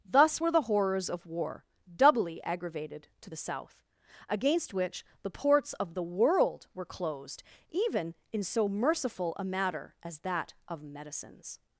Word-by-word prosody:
Thus 295 Hz, +11 st, +7 dB
were 335 Hz, +1 st, +2 dB
the 330 Hz, -2 st, +5 dB
horrors 195 Hz, -4 st, +1 dB
of 175 Hz, 0 st, -6 dB
war 165 Hz, 0 st, -5 dB, 0.3 s
doubly 225 Hz, -, +6 dB
aggravated 160 Hz, -4 st, -6 dB
to -, -, -15 dB
the 160 Hz, -, -11 dB
South, -, -, -7 dB, 0.5 s
against 275 Hz, -, +1 dB
which 185 Hz, -1 st, -2 dB, 0.2 s
the 195 Hz, -, -4 dB
ports 285 Hz, +2 st, +3 dB
of 165 Hz, -3 st, -5 dB
the 180 Hz, -, -2 dB
world 230 Hz, -, +3 dB
were 185 Hz, 0 st, -6 dB
closed 145 Hz, -7 st, -6 dB, 0.3 s
even 330 Hz, -, -1 dB, 0.2 s
in 215 Hz, -2 st, -1 dB
so 210 Hz, +3 st, +1 dB
merciful 215 Hz, -, 0 dB
a 195 Hz, -, -4 dB
matter 185 Hz, -3 st, -2 dB
as 170 Hz, -3 st, -9 dB
that 175 Hz, -2 st, -3 dB
of 165 Hz, -4 st, -8 dB
medicines. 150 Hz, 0 st, -10 dB
185 Hz, 155 wpm, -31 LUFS, 165-245 Hz, 0.5 s, Thus